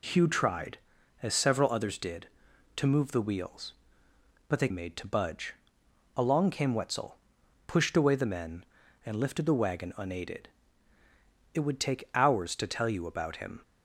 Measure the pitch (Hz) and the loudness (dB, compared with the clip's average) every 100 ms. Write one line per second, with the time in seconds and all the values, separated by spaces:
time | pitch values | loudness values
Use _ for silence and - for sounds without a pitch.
0 | - 180 170 - 117 85 - - _ _ | 2 4 4 4 0 0 -8 -12 _ _
1 | _ _ 113 - 139 131 139 117 104 - | _ _ -2 2 2 4 4 2 -2 -4
2 | 90 85 - _ - _ _ - 139 143 | -8 -8 -14 _ -20 _ _ -2 2 2
3 | 139 123 104 98 87 - - - _ _ | 2 0 0 -2 -4 -10 -16 -16 _ _
4 | _ _ _ _ _ 147 135 90 87 - | _ _ _ _ _ 0 0 -2 -8 -10
5 | 101 107 87 80 - - _ _ _ _ | -2 -2 -2 -6 -14 -14 _ _ _ _
6 | _ - 123 147 190 - 139 113 87 - | _ -2 2 4 2 0 -2 -2 -4 -8
7 | - - _ _ _ _ - 170 - 175 | -10 -16 _ _ _ _ -2 0 4 4
8 | 143 139 120 87 82 85 - _ - _ | 4 4 0 -2 -8 -12 -16 _ -20 _
9 | - 107 139 - 160 135 101 90 87 - | -6 -2 -2 0 0 2 2 -2 -8 -8
10 | 95 92 87 - - _ _ _ _ _ | -6 -6 -8 -10 -14 _ _ _ _ _
11 | _ _ _ _ _ 165 147 135 - 131 | _ _ _ _ _ -2 -2 -2 -2 -4
12 | - 123 139 113 85 - 107 - 117 101 | -2 4 4 4 -2 -6 -6 -2 -2 -2
13 | 85 82 82 - - - _ _ | -4 -6 -6 -8 -12 -12 _ _